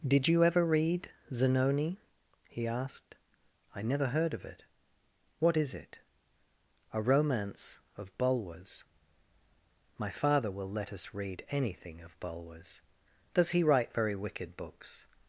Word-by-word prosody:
"Did 140 0 +5
you 170 0 +6
ever 170 +1 +5
read 165 +2 +1 0.2
Zanoni?" 135 - +2 0.5
he 115 0 -4
asked. 125 +4 -5 0.6
"I 100 - -6
never 140 +4 +1
heard 155 +5 +1
of - - -6
it. - - -14 0.7
What 165 +1 +4
is 150 -4 +1
it?" - - -13 0.9
"A 110 - -1
romance 125 -5 +1 0.2
of 100 -2 -12
Bulwer's." 105 -9 -2 1.2
"My - - -3
father 145 -6 +2
will 95 0 -6
let 105 0 -5
us 100 +1 -5
read 100 -2 -6
anything 90 - -4
of 85 0 -19
Bulwer's. 85 +1 -10 0.5
Does 175 -1 +5
he 175 0 +3
write 140 -7 +4
very 110 -3 +1
wicked 100 +1 -7
books?" - - -11
125 Hz, 135 wpm, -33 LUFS, 100-150 Hz, 1.2 s, you